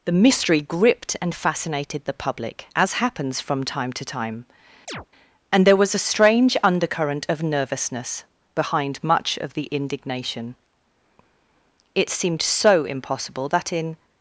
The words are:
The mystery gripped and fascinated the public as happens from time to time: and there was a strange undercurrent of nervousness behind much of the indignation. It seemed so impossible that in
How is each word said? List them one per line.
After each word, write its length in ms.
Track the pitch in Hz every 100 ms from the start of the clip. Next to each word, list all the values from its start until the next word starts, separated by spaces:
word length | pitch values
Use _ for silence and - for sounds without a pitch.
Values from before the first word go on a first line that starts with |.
The 60 | -
mystery 500 | 175 247 - - 156
gripped 540 | 147 170 233 - - -
and 160 | 175 -
fascinated 720 | 170 156 165 143 147 147 -
the 80 |
public 540 | - 139 127 113 - -
as 300 | - 185 -
happens 380 | 247 - 135 131
from 220 | - 139
time 280 | 131 - 123
to 120 | 123 135
time: 400 | 135 113 110 120 _ _ - - - - _ _ _ _
and 120 | 196
there 120 | 190 196
was 180 | 196
a 140 | 202 -
strange 480 | - 214 233 254 -
undercurrent 600 | 196 180 170 - 151 143 -
of 160 | 151
nervousness 800 | 160 147 135 135 - 123 127 - - _ _
behind 480 | - 151 160 139 139
much 320 | 160 165 - -
of 160 | 139
the 140 | - 143
indignation. 920 | 147 139 139 143 127 127 123 117 123 _ _ _ _ _ _ _ _ _ _ _ _ _
It 140 | - -
seemed 340 | - 180 160
so 420 | - - 214 180
impossible 640 | 139 135 - 135 - - 139
that 240 | 175 -
in 240 | 165 160 160 _ _